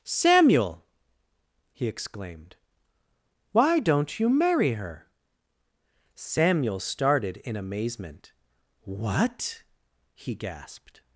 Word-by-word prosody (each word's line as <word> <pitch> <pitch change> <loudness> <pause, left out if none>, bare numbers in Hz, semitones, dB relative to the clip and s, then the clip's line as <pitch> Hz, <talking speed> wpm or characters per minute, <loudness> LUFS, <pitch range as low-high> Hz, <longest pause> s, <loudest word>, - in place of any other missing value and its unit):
"Samuel!" 255 - +5 0.9
he - - -5
exclaimed 90 -3 -10 1.0
"Why 290 +10 +4
don't 145 - 0
you 225 +1 +2
marry 315 - +3
her?" 90 -8 -11 1.1
Samuel 155 - 0
started 125 -3 -1
in 115 +1 -9
amazement. 100 -3 -8 0.5
"What!" 230 - -3 0.5
he - - -9
gasped. - - -13
120 Hz, 80 wpm, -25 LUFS, -, 1.1 s, Samuel